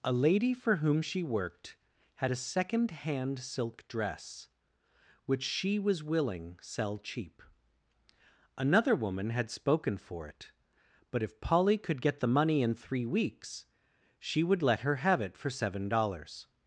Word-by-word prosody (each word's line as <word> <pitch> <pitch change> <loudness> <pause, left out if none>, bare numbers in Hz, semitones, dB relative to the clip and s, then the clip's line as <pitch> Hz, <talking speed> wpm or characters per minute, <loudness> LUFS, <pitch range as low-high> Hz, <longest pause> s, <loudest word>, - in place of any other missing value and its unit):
A 125 - 0
lady 180 - +4
for 235 -4 +2
whom 155 -1 +3
she 160 +4 -3
worked 95 - -4 0.4
had 130 -1 -1
a 130 - 0
second 185 - 0
hand 135 -4 -4
silk 125 -3 -6
dress, 110 -4 -6 0.8
which 135 -1 0
she 195 +8 0
was 200 -6 0
willing 105 - -2
sell 105 -2 -4
cheap. 105 - -9 1.1
Another 150 +12 +5
woman 100 -1 -2
had 120 -1 -2
spoken 140 -6 0
for 85 -5 -11
it, 75 - -17 0.6
but 125 - -1
if 110 0 -6
Polly 185 +6 +4
could 165 - -4
get 145 -1 +1
the 125 - +1
money 145 +3 +4
in 115 -1 +2
three 125 0 -4
weeks - - -3 0.5
she 155 - 0
would 185 +1 +3
let 120 -6 +4
her 145 +4 +1
have 185 +7 +3
it - - -6
for 140 - -4
seven 100 -6 -3
dollars. 100 -8 -2
135 Hz, 155 wpm, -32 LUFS, 110-160 Hz, 1.1 s, Another